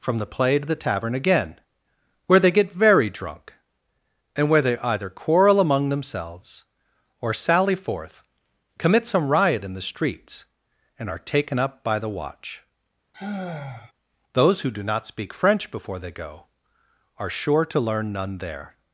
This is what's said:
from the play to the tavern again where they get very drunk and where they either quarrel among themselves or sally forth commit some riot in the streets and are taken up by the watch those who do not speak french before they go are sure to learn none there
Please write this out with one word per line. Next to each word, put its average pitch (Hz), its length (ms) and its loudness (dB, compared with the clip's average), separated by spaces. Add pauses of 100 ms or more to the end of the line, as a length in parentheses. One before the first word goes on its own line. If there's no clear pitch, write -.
from 117 160 -2
the 110 80 -2
play 131 320 0
to 143 100 -2
the 156 80 0
tavern 113 380 -2
again 131 460 0 (640)
where 185 140 6
they 180 100 6
get 180 220 2
very 180 400 6
drunk - 420 -12 (800)
and 147 140 2
where 151 140 6
they 120 160 2
either 104 320 -2
quarrel 196 480 4
among 143 300 2
themselves 90 760 -8 (580)
or 113 140 -2
sally 185 400 2
forth 92 480 -10 (560)
commit 214 260 2
some 160 220 0
riot 143 360 2
in 95 120 -8
the 95 120 -8
streets - 580 -6 (520)
and 117 100 -8
are 85 120 -8
taken 147 400 -2
up 131 240 -4
by 110 160 0
the 110 100 -6
watch - 540 -10 (1700)
those 127 280 2
who 135 100 -4
do 104 120 -8
not 107 240 -4
speak - 260 -10
french 202 380 0
before 101 280 -10
they 90 120 -12
go 78 360 -14 (720)
are 101 120 -6
sure 151 360 0
to 156 140 -2
learn 110 320 -2
none 98 280 -6
there 78 360 -10 (180)